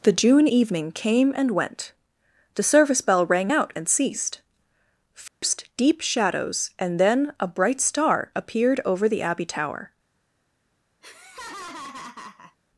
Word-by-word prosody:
The 210 - +6
June 255 +10 +5
evening 210 - 0
came 250 +7 +1
and 265 -2 -1
went. - - -4 0.6
The 205 - -2
service 290 +1 +5
bell 185 -6 +2
rang 185 - 0
out 305 0 0
and 160 +2 -9
ceased. 275 +6 0 0.7
First, - - -4
deep 300 +7 +1
shadows, - - -2
and 180 -1 -4
then 250 +10 +2
a 195 - -2
bright 185 +9 -1
star, 305 +3 +1
appeared 250 +3 -1
over 190 +4 0
the 215 -2 -3
Abbey 170 0 -4
tower. - - -7
225 Hz, 120 wpm, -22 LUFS, 185-270 Hz, 0.7 s, The